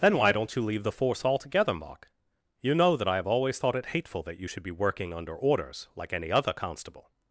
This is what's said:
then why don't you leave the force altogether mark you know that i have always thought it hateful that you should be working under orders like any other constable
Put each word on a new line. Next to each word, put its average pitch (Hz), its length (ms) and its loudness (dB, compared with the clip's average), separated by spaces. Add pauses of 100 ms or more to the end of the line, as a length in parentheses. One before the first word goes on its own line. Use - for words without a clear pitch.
then 202 160 6
why 107 140 6
don't 107 240 0
you 123 80 0
leave 107 200 -2
the 104 80 0
force 127 320 0
altogether 139 500 2
mark 76 380 -10 (480)
you 139 160 0
know 170 220 6
that 104 100 0
i 92 100 4
have 92 100 -2
always 127 320 2
thought 123 180 0
it 127 120 -4
hateful - 360 -6
that 85 160 -10
you 90 100 -6
should - 160 -8
be 90 80 -6
working 92 420 -2
under 82 220 -8
orders 113 600 0
like 87 180 -8
any 85 180 -4
other 131 220 2
constable - 580 -8 (200)